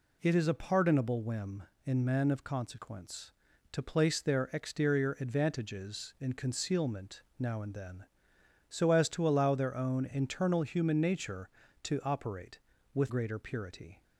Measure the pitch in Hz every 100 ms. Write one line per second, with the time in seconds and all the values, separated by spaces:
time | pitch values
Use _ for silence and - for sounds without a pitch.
0 | _ _ 170 170 156 160 - 190 175 147
1 | 120 120 110 113 98 101 92 _ - 127
2 | 123 135 143 135 - 135 117 - - 95
3 | 85 - - _ _ _ _ - - 160
4 | 160 - - 135 127 151 - - 147 143
5 | 135 - 127 143 151 156 107 101 98 107
6 | - _ 131 127 131 120 - 180 143 101
7 | 95 - _ - 123 110 104 101 92 92
8 | - _ _ _ _ _ _ - 165 165
9 | 156 - 165 143 139 135 131 127 131 131
10 | 131 139 135 - 185 175 151 175 165 151
11 | 165 185 - 95 95 _ - _ - 143
12 | 135 143 120 92 90 - _ _ _ 131
13 | 135 123 113 107 - 120 95 - - 95
14 | _